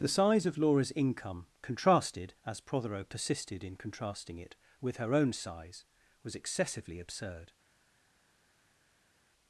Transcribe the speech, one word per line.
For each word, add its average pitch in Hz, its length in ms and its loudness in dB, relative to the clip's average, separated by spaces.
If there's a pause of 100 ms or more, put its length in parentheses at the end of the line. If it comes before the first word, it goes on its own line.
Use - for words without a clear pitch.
The 143 160 2
size 202 300 6
of - 100 0
Laura's 147 360 6
income, 110 520 0 (160)
contrasted, 123 720 2 (100)
as 110 160 -6
Prothero 107 440 -4
persisted - 600 -6
in 92 120 -8
contrasting 101 640 -8
it, - 160 -16 (260)
with 123 160 -4
her 117 160 -2
own 143 180 4
size, 85 540 -10 (380)
was 113 100 -8
excessively - 680 -4
absurd. 87 520 -12 (2000)